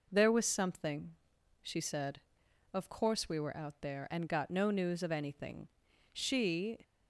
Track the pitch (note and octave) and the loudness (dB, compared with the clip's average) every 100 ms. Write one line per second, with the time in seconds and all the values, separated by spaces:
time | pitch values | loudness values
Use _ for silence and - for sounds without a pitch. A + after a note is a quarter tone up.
0 | _ F#3+ A3 A#3 A3 - F#3 - D#3 D3 | _ 6 6 6 2 0 0 -2 -4 -4
1 | E3+ E3 _ _ _ _ - E3+ - D3+ | -8 -16 _ _ _ _ -6 -4 -2 -2
2 | C#3 C3+ _ _ _ _ _ F#3+ - - | -4 -6 _ _ _ _ _ -8 -6 0
3 | A3 A3 - D#3+ D3 - D3+ - C#3+ C#3 | 2 2 -2 -2 -2 -4 -8 -6 -8 -6
4 | C#3 E3+ E3 D#3+ - F3+ G#3 G3+ F3+ F3 | -4 -4 0 0 0 2 2 2 0 0
5 | F3 D#3 D3 - - - - _ _ _ | 0 -2 -2 -6 -10 -8 -14 _ _ _
6 | _ - - C4 G3+ E3 G#3 A3+ - _ | _ -6 0 2 2 0 -4 -8 -16 _